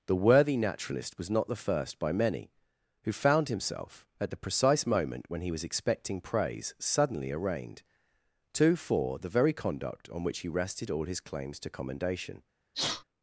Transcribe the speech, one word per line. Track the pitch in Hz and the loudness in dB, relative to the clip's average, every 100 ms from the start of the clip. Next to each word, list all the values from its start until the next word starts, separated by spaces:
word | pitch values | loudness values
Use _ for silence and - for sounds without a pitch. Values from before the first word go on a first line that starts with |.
| - | 2
The | |
worthy | 92 104 135 147 131 | 4 8 8 8 2
naturalist | 107 - - 67 - - | 0 -2 -6 -6 -6 -8
was | 87 | 0
not | 110 - | 0 0
the | |
first | 117 - 82 67 - | -4 0 0 -2 -4
by | 76 | -2
many, | 92 113 71 52 _ _ _ _ _ | 2 0 0 -8 _ _ _ _ _
who | - | -6
found | 104 143 151 143 | 2 4 4 2
himself, | 113 - 50 50 - _ _ | -4 -4 -6 -10 -16 _ _
at | 104 | -6
the | - | -6
precise | 98 - 131 143 120 | -4 2 4 4 2
moment | 104 71 62 - | 2 0 -6 -6
when | 85 | -4
he | 90 | -2
was | 80 | -4
expecting | 82 - - 110 - 95 | -4 -2 0 -2 -2 -6
praise, | - 113 78 57 - - | 0 0 0 -4 -10 -8
suddenly | - 110 143 90 67 | -2 0 0 0 -4
arraigned, | 76 95 78 58 52 _ _ _ _ _ _ _ | -2 -2 -4 -8 -16 _ _ _ _ _ _ _
to | - 156 | 4 4
for | 170 - 98 64 67 | 4 2 0 2 -4
the | 87 | 0
very | 110 151 | 2 2
conduct | 147 101 71 64 - - | 2 -4 -4 -6 -10 -10
on | 87 | -4
which | 87 - | -4 -2
he | 87 | -4
rested | 85 92 - 113 | -2 -2 -6 -4
all | 76 | -2
his | 78 90 | -2 -6
claims | - 73 69 71 | -6 -8 -8 -10
to | - | -12
commendation. | - 65 69 90 92 - - _ _ _ - - - - _ | -8 -8 -4 -4 -4 -6 -12 _ _ _ -4 -4 -4 -10 _